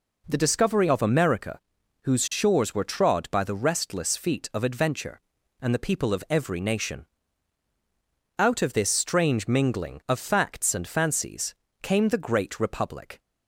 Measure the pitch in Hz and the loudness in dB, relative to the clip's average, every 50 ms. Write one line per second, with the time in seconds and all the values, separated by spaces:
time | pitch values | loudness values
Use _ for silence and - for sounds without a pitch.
0 | _ _ _ _ _ - 151 143 156 147 - - 226 220 220 208 190 170 135 - | _ _ _ _ _ -4 -2 0 2 0 4 4 2 4 4 2 4 4 4 2
1 | 117 107 120 156 175 165 123 98 - - - - _ _ _ _ _ _ _ _ | 4 2 4 4 4 4 2 0 -4 -10 -12 -12 _ _ _ _ _ _ _ _
2 | _ 139 131 120 - - - - - 208 196 147 110 - - 104 95 - - - | _ 0 2 2 0 -2 -2 0 2 4 4 4 2 0 -2 -4 -4 -4 0 2
3 | 196 165 101 85 - - - 101 98 - 101 98 117 151 170 - - _ - 92 | 4 4 4 2 -2 -2 -2 -2 0 -2 -4 -2 -2 -2 0 -2 -6 _ -6 -6
4 | 82 - - - - 180 135 - - - - 107 113 127 123 120 160 160 135 - | -4 -4 -4 -2 -2 -2 -2 -2 -6 -6 -4 -2 -2 -2 0 0 0 0 0 -4
5 | - - - _ _ _ _ _ _ _ _ _ - 123 120 123 - - 190 - | -8 -12 -14 _ _ _ _ _ _ _ _ _ 0 0 0 0 0 -2 0 0
6 | 143 110 101 92 - _ 151 160 135 - 95 87 92 107 113 104 - - 80 71 | 2 0 0 0 0 _ 0 0 0 -2 -4 -2 -2 -2 -2 -2 -4 -6 -8 -10
7 | 76 _ _ _ _ _ _ _ _ _ _ _ _ _ _ _ _ _ _ _ | -12 _ _ _ _ _ _ _ _ _ _ _ _ _ _ _ _ _ _ _
8 | _ _ _ _ _ _ _ - 190 240 247 - 185 135 - 110 101 - - - | _ _ _ _ _ _ _ 2 2 2 2 2 -2 0 2 0 2 2 0 -2
9 | - - - 175 170 151 127 110 - - 120 135 139 131 110 98 85 69 64 - | -2 0 2 2 4 4 2 0 0 2 2 2 2 2 0 -2 -6 -8 -10 -12
10 | _ - 127 - - - 208 202 160 - - - - - - 95 87 - - 160 | _ -4 -4 -4 0 0 0 0 0 0 -4 -4 -4 -2 -2 -2 -6 -2 -2 0
11 | 165 160 - - - - 50 - - - - _ _ _ _ _ - - 190 202 | 0 0 -2 -4 -6 -6 -8 -8 -8 -8 -8 _ _ _ _ _ -4 0 2 2
12 | 220 214 247 202 - - 117 107 98 - - - 110 - - - 110 - - 71 | 4 2 0 0 0 0 0 0 0 -2 -2 -4 -2 -4 0 -4 -4 -4 -4 -14
13 | - _ - _ _ _ _ _ _ | -14 _ -20 _ _ _ _ _ _